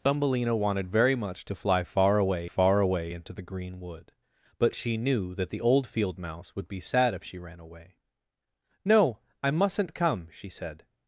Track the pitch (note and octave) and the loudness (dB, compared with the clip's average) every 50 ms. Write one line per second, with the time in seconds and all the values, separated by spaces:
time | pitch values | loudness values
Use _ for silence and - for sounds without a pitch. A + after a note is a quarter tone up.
0 | _ C#3 C#3+ D3 C#3+ C#3 B2+ B2 A#2+ A#2 A#2 A2 G2+ G#2 G2 G2 F#2+ F2+ F#2+ A2 | _ 0 0 2 0 0 0 0 0 0 0 2 2 0 0 0 -4 0 2 4
1 | A#2+ C3 C3+ B2 G#2+ F#2+ F2+ - - - G2 - - G2+ F#2 F#2 F2 - - G2 | 4 4 2 0 -4 -6 -8 -10 -8 -10 -10 -4 0 2 2 2 2 0 2 4
2 | F#2+ G2 G#2 G#2 G2+ F#2+ F#2 E2+ E2+ E2+ - - F#2 F#2+ G2 G2+ G2+ F#2 F#2 F2 | 4 4 4 4 2 2 0 -2 -4 -4 2 4 4 6 6 4 4 2 2 0
3 | E2 E2+ F2 E2+ E2 - F#2 F#2+ F#2 - G2 F#2 F#2 F#2 F#2 F#2 F2+ F2+ E2+ D#2+ | -2 -4 -8 -10 -10 -12 -12 -12 -10 -8 -8 -8 -8 -8 -10 -10 -10 -10 -12 -12
4 | - _ _ _ _ _ _ _ _ _ _ _ A#2+ A#2 - - - A#2+ A2+ A2+ | -16 _ _ _ _ _ _ _ _ _ _ _ 0 0 0 -2 -4 -4 -4 -2
5 | A#2 C3+ C3+ A2 F#2 F2+ F#2 F#2+ F#2 - - G2 - A#2+ C3 C#3 C3 - - A#2+ | 0 0 0 0 -2 -4 -4 -4 -4 -4 -4 -2 2 4 4 4 2 0 -2 -2
6 | G#2 F#2 F2 F#2 F2 E2 D#2+ E2 F2 - _ G#2 F#2 _ G2 F#2 - - - B2+ | -2 -2 -2 -6 -8 -10 -10 -10 -14 -10 _ -10 -8 _ -10 -10 -6 0 2 2
7 | B2+ A#2+ G2 F2 - - - F2+ F2 E2+ E2+ E2+ E2 E2 E2 E2 E2+ F#2 _ _ | 2 2 0 -4 -10 -12 -14 -12 -14 -14 -14 -16 -18 -18 -18 -18 -20 -20 _ _
8 | _ _ _ _ _ _ _ _ _ _ _ _ _ _ _ _ _ G3 G#3+ A3 | _ _ _ _ _ _ _ _ _ _ _ _ _ _ _ _ _ 4 4 4
9 | F#3 C3 G#2+ _ _ _ _ _ - C#3 D3 E3 F#3+ G3 - - G3 E3 _ - | 4 4 0 _ _ _ _ _ -2 0 2 2 0 2 0 -2 -4 -4 _ 0
10 | F3 E3 B2 F#2 E2 D#2+ - - - F#2+ - - F2+ D#2+ D2+ D#2+ _ _ _ _ | 0 0 0 0 -6 -12 -16 -16 -14 -14 -12 -10 -10 -10 -10 -12 _ _ _ _
11 | _ | _